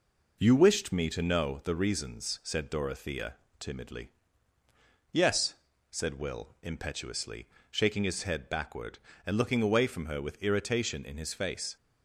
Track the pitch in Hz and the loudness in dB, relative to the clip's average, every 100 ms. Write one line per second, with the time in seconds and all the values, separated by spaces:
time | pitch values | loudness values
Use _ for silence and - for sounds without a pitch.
0 | _ _ _ _ 104 131 190 208 - 90 | _ _ _ _ 6 10 8 6 -2 0
1 | 80 90 85 87 71 69 87 85 101 90 | 0 0 2 2 2 -2 -2 0 2 0
2 | 67 58 - - - 80 71 78 69 65 | -4 -8 -8 -8 -4 -4 -2 -4 -4 -4
3 | - 65 55 - _ _ - 65 62 60 | -6 -6 -8 -10 _ _ -10 -8 -10 -12
4 | - _ _ _ _ _ _ _ _ _ | -12 _ _ _ _ _ _ _ _ _
5 | _ 151 170 - - - _ _ _ - | _ 2 4 4 -2 -6 _ _ _ -4
6 | 80 67 71 60 52 _ 85 80 78 - | -2 -2 -4 -4 -10 _ -8 -6 -6 -6
7 | 62 - - 55 - - _ - 107 101 | -8 -8 -8 -10 -14 -20 _ 0 2 2
8 | 98 87 98 78 65 80 78 - 57 - | 0 -2 -4 -4 -4 -6 -6 -8 -10 -12
9 | - - - 104 117 120 107 113 127 92 | -20 -12 -2 0 2 2 4 4 2 -2
10 | 80 73 73 - 101 101 - 120 117 73 | -6 -4 -4 -2 0 0 0 -2 -2 -6
11 | 65 73 80 - 95 65 - - _ _ | -8 -8 -8 -4 -4 -4 -10 -12 _ _